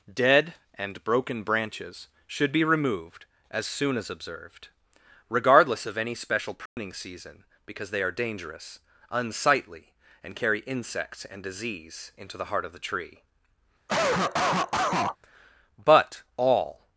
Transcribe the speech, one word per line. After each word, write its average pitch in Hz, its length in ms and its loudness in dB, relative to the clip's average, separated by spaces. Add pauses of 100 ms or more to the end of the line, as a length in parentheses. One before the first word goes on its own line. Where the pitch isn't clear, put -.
(100)
Dead 139 440 4 (180)
and 98 300 -10
broken 120 400 0
branches 107 640 -2 (180)
should 143 260 0
be 156 120 2
removed 135 640 0 (260)
as 107 160 -4
soon 139 300 -2
as 101 120 -6
observed, 85 600 -14 (600)
regardless 127 560 8
of 104 120 -4
any 117 180 -4
special 107 380 -4
pruning 95 400 -12
season, 87 500 -16 (220)
because 104 260 -10
they 101 100 0
are 92 100 0
dangerous, 90 680 -8 (320)
unsightly 117 840 0 (300)
and 90 120 -12
carry 107 260 0
insects 117 640 -8
and 98 160 -16
disease 92 760 -10
into 101 220 -16
the 92 80 -4
heart 98 200 -2
of 85 80 -12
the 87 60 -20
tree. - 440 -8 (2500)
But 147 440 4 (140)
all 104 460 2 (140)